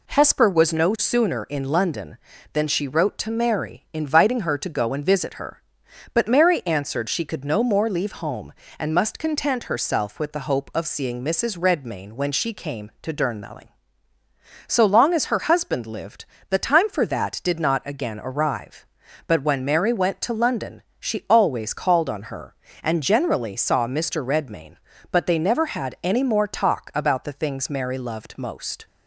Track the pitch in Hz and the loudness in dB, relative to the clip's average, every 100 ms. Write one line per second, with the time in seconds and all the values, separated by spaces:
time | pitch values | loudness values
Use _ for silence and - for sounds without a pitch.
0 | _ - 294 - 220 165 160 160 170 220 | _ 4 4 4 4 6 4 4 0 0
1 | - 240 214 123 104 143 135 160 190 117 | 0 2 2 0 -4 -4 0 0 0 -2
2 | 78 - _ - - 151 151 - 143 151 | -10 -14 _ -20 -6 -2 -2 -2 0 2
3 | 196 - 220 226 240 202 104 - _ 156 | 2 0 -4 0 0 0 -2 -10 _ -6
4 | 147 156 202 254 165 147 175 139 117 139 | 4 6 6 2 0 -2 -2 -2 0 0
5 | 147 190 - - 76 - _ _ _ - | 2 2 0 -8 -12 -12 _ _ _ -20
6 | - 240 - 262 339 330 - 156 143 127 | -4 -2 4 6 6 4 0 -2 0 -4
7 | 113 - 160 147 139 170 247 202 220 175 | -4 -4 -4 -4 0 0 2 2 2 0
8 | 202 - 160 117 71 - - - 151 160 | -4 -4 -6 -4 -8 -16 -20 -6 0 2
9 | 214 - 320 302 294 247 - 127 - 120 | 0 -2 -4 -2 -2 -2 -4 -4 -2 -2
10 | 104 - 147 147 135 139 - 160 156 - | -2 -4 -6 -6 -2 -2 0 -4 -4 -4
11 | 127 120 131 165 233 185 185 165 127 98 | -4 -2 -4 -2 -4 0 2 2 -2 -10
12 | 101 117 143 139 233 214 170 113 104 _ | -10 -4 -2 -2 -4 -6 -6 -6 -8 _
13 | - 147 131 110 107 110 - _ _ _ | -8 -2 -2 -2 -10 -14 -18 _ _ _
14 | _ _ _ _ - - - - 208 202 | _ _ _ _ -20 -20 -4 2 6 6
15 | 302 349 - 208 - 330 - 135 110 107 | 4 2 0 -2 2 2 2 -4 -4 -8
16 | 95 - - - _ 190 - 294 415 - | -10 -14 -20 -20 _ -2 4 2 4 0
17 | 185 127 101 - 175 160 151 135 143 143 | 0 0 0 -2 -4 0 0 0 -2 -6
18 | 123 107 123 131 151 113 - - _ _ | -6 -4 -6 -2 0 -2 -8 -20 _ _
19 | _ - - 160 147 139 131 156 202 226 | _ -20 -2 0 2 0 2 2 2 2
20 | 185 - - 220 240 240 110 104 _ _ | 0 0 -6 0 0 0 -6 -12 _ _
21 | - 214 _ 226 185 123 107 - - 175 | -8 -8 _ 6 6 0 -6 -4 2 2
22 | 147 104 113 92 69 _ - - - 165 | 2 -6 -8 -10 -12 _ -20 -6 0 0
23 | 135 220 339 156 113 98 - 143 120 139 | 2 2 2 0 -2 -4 0 0 2 -2
24 | 165 160 127 151 135 98 78 85 _ - | -2 -4 0 -2 -2 -12 -14 -20 _ -20
25 | - 180 160 165 170 254 320 185 135 - | -2 0 2 2 2 2 0 -2 -6 -4
26 | 175 226 269 214 208 - 185 123 - 147 | 0 2 2 2 0 0 0 0 -2 -2
27 | 147 131 - 143 147 135 - 139 127 131 | 0 0 -2 -4 -4 -4 -4 -4 -4 -4
28 | 123 110 - - 123 71 - - - _ | -6 -8 -10 -8 -8 -8 -10 -12 -16 _